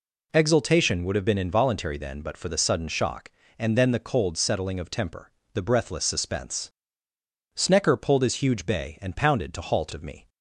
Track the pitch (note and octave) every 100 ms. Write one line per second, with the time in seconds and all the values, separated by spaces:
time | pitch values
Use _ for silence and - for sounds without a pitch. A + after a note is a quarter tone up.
0 | _ _ _ D#3 D#3 D#3+ - E3 - F2+
1 | F2 G2+ G2 G2+ F2+ G#2 C3 G2 E2 D2
2 | C#2+ C#2 D#2 - E2+ D#2+ - F#2 D#2+ -
3 | F2 A#1 - _ _ - A2+ A2 B2+ A#2
4 | - C3 F#2+ E2 - G2+ F#2+ F#2 E2 -
5 | F#2 F#2 - _ _ A2 F#2 A#2+ - D#2+
6 | - D#2+ - D2 C2 - - _ _ _
7 | _ _ _ _ _ - - F#3+ F#3 B2+
8 | - C#3 B2+ - C3+ A2+ F2 F2+ C#2 D#2
9 | F#2+ - C#3+ C3 C#2 C2+ - G#2+ D#2 D2+
10 | D#2 - _ _